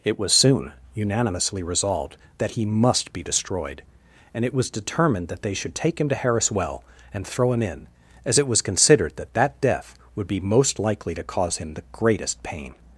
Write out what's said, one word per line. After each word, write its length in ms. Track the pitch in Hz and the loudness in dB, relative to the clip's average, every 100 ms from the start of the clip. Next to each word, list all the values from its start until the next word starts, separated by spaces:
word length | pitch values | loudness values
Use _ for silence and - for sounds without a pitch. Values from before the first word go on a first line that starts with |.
It 140 | 107 107 | -2 -2
was 160 | 92 | 2
soon 380 | - 131 120 67 - - | 6 6 4 0 -14 -12
unanimously 680 | 107 104 104 120 90 - 98 | -4 -2 0 0 0 -4 -4
resolved 560 | 85 87 101 85 69 - - - | -4 -2 0 -2 -4 -12 -20 -6
that 120 | 107 | -4
he 140 | - | -2
must 480 | 104 110 123 - - | 0 4 4 4 -2
be 100 | 90 | -10
destroyed, 600 | 82 - - 95 71 69 - _ _ _ _ | -4 -4 -2 -6 -6 -10 -18 _ _ _ _
and 100 | 117 | -4
it 100 | 123 | -2
was 180 | 131 120 | 0 -2
determined 560 | 113 101 - 165 98 85 | -4 -6 0 2 2 -4
that 160 | - | -6
they 100 | 107 | -6
should 240 | 98 90 | -4 -6
take 240 | - 160 - | -2 -2 0
him 80 | 151 | -2
to 60 | |
Harris' 360 | 139 127 117 - | 0 0 2 0
well 340 | 104 80 69 - - - | 0 -2 -6 -14 -20 -12
and 140 | 104 90 | -10 -6
throw 260 | - 123 | 0 2
him 80 | 120 | 2
in, 260 | 107 71 71 _ _ - | -2 -6 -14 _ _ -10
as 140 | 117 123 | 0 0
it 80 | 139 | 2
was 140 | 110 | -2
considered 560 | - 95 - 147 80 - | -2 0 6 6 6 -6
that 160 | - | -6
that 260 | 113 143 - | 0 0 2
death 360 | 131 73 - - - | 0 0 -6 -20 -12
would 120 | - 95 | -10 -4
be 140 | 95 | -4
most 380 | 98 113 135 - | 2 4 4 0
likely 360 | 107 101 - | -2 -2 -6
to 80 | 82 | -8
cause 340 | 80 - 87 - | -6 -4 -2 -4
him 160 | 80 | -8
the 100 | 78 - | -10 -14
greatest 500 | - 113 98 - - | 0 2 2 -2 -8
pain. 320 | - 82 67 - - | -10 -10 -12 -18 -20